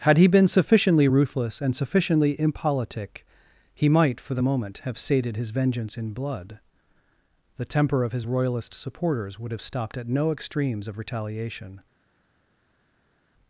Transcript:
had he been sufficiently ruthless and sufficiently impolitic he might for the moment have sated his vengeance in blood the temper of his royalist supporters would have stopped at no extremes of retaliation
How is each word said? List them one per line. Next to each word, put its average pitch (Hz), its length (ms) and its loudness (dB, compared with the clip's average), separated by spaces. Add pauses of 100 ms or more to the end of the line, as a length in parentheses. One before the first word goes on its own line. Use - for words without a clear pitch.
had 147 160 6
he 175 80 10
been 190 220 6
sufficiently 175 600 4
ruthless 135 560 2
and 135 140 0
sufficiently 151 640 0
impolitic 139 880 -4 (500)
he 147 140 2
might 151 320 4
for - 120 -8
the 123 80 -2
moment 127 440 -2
have 127 120 -6
sated 120 420 -2
his 117 120 -6
vengeance 120 480 -2
in 113 140 -6
blood 104 480 -8 (960)
the 127 80 -6
temper 147 380 2
of 117 80 -2
his 120 160 -6
royalist 123 480 -2
supporters 117 680 -6
would 113 140 -8
have 110 80 -8
stopped - 360 -6
at 120 120 -8
no 147 240 0
extremes 127 560 -4
of 101 100 -10
retaliation 107 840 -8 (1700)